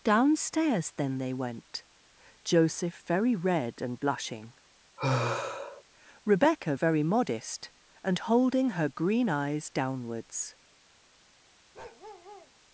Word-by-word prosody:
Downstairs, 265 - +3
then, 135 -3 -2
they 130 -1 -3
went, 125 -3 -7 0.6
Joseph 170 +1 +2
very 210 +8 +2
red 165 - -1
and 125 -1 -5
blushing, 120 -5 -4 1.7
Rebecca 215 - +4
very 155 +2 +2
modest, 180 - -1 0.3
and 185 -2 +1
holding 255 +2 +3
her 160 -7 0
green 215 - +1
eyes 145 -1 -2
downwards. 120 -4 -4
165 Hz, 85 wpm, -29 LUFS, -, 1.7 s, Rebecca